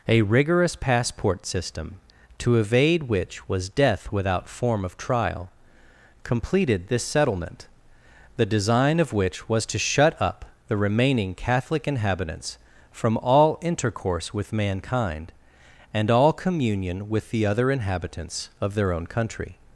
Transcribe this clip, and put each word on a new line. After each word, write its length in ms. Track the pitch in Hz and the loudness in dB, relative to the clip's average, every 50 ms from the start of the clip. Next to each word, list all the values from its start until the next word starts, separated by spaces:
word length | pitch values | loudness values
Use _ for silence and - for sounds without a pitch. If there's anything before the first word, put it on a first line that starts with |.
| _ | _
A 160 | - 113 117 107 | 4 4 4 4
rigorous 520 | 98 113 127 147 151 175 175 175 - - | 6 4 4 4 4 2 2 2 0 -2
passport 680 | - - 135 123 120 123 - - - - 107 87 - - | -4 0 0 2 2 0 -2 -6 -2 -2 -2 -2 -2 -6
system, 540 | - - 92 85 - - 82 78 82 92 - _ - _ _ - _ - _ | -6 -6 -4 -6 -6 -8 -8 -10 -10 -12 -16 _ -20 _ _ -20 _ -16 _
to 160 | - 120 120 | 0 2 4
evade 480 | 117 107 101 120 123 143 160 170 170 151 | 2 2 2 2 4 4 4 2 0 0
which 440 | 120 107 90 82 - - - - | -2 -2 -2 -2 -4 -8 -16 -6
was 220 | - 95 95 90 95 | -4 -4 -4 -4 -4
death 420 | - - 139 127 101 - - - | 0 2 2 2 2 0 -6 -4
without 380 | 104 101 92 98 90 87 - - | -4 -2 0 0 0 -2 -4 -8
form 340 | - - 123 120 113 101 95 | -8 -4 -2 0 0 0 -2
of 140 | 90 - | -6 -8
trial, 540 | - - - 131 120 110 87 82 85 90 92 _ _ - - _ - - - - - - - _ _ _ | -10 -4 -2 -2 0 0 -2 -4 -6 -10 -14 _ _ -20 -20 _ -20 -20 -20 -20 -20 -20 -20 _ _ _
completed 640 | - 123 120 - - - 196 190 135 107 90 90 | -2 -2 -2 -2 0 0 2 2 2 0 0 0
this 160 | - 123 117 - | -2 -2 -2 -2
settlement, 640 | - - 151 147 127 101 90 80 - - - - - - - _ - - - _ - - - - - - | 0 2 2 2 2 0 -2 -6 -8 -12 -18 -20 -20 -20 -20 _ -20 -20 -20 _ -20 -20 -20 -20 -14 -2
the 120 | - 117 | -2 0
design 520 | 95 107 107 98 110 117 120 135 143 160 170 | 2 2 0 2 2 2 4 4 4 4 2
of 140 | 165 - 110 | 0 0 2
which 340 | 104 92 92 - - - | 0 0 0 -2 -6 -4
was 200 | - 113 113 - | -2 -2 -2 -2
to 100 | - - | -2 -4
shut 420 | 107 - - - - 143 165 - - | -4 -4 0 2 4 4 4 4 0
up 260 | 104 87 - - - - - _ _ - | -2 -2 -2 -6 -18 -20 -20 _ _ -4
the 80 | 113 | 0
remaining 580 | 101 104 101 104 113 123 139 135 117 98 92 90 | 0 2 2 2 2 2 2 2 0 0 -2 -6
Catholic 520 | - - - 123 127 - - 160 151 - | -6 -2 0 0 0 0 -2 -4 -4 -2
inhabitants 720 | 147 143 123 107 101 92 85 92 80 80 - - - - - - _ - - - _ | -2 -2 -2 0 0 0 -2 -4 -6 -6 -10 -10 -14 -14 -14 -20 _ -20 -20 -20 _
from 240 | - - - 113 110 | -10 -2 0 0 0
all 420 | - - 127 127 147 151 156 123 - | 0 2 4 6 6 6 6 2 -2
intercourse 720 | - 165 170 - - 123 - - - 98 87 82 - - - | -4 -4 -4 -2 -2 -4 -4 -4 -4 -2 -2 -2 -4 -6 -6
with 180 | 104 101 - | -6 -4 -4
mankind, 840 | 113 107 104 101 95 95 - - 127 127 113 92 78 78 80 - _ - _ _ _ _ - - - - - _ - | -2 -2 -2 -2 -2 -4 -6 -4 -2 -2 -2 -2 -4 -8 -10 -14 _ -20 _ _ _ _ -20 -20 -20 -20 -18 _ -2
and 160 | 107 107 104 | -2 2 4
all 240 | 117 120 135 156 156 | 4 6 6 4 2
communion 760 | - - - 180 160 127 110 104 98 95 90 90 95 104 | 2 -2 -2 0 2 2 2 0 0 -2 -4 -4 -6 -4
with 220 | 107 110 107 - - | -2 -2 -2 -2 0
the 160 | - 110 107 | 0 0 2
other 240 | 101 104 110 123 131 | 2 2 2 2 2
inhabitants 800 | 135 135 107 101 92 90 - - - - 82 - - - - - _ _ | 0 0 0 -2 -2 -2 -4 -6 -8 -10 -10 -8 -10 -10 -10 -12 _ _
of 140 | 104 101 98 | -4 -2 0
their 180 | 107 101 95 | 0 0 0
own 140 | 87 82 85 | 0 -2 -4
country. 500 | - - 117 113 107 - - - - 90 _ - - - | -4 -4 -4 -4 -4 -4 -8 -10 -10 -10 _ -20 -20 -20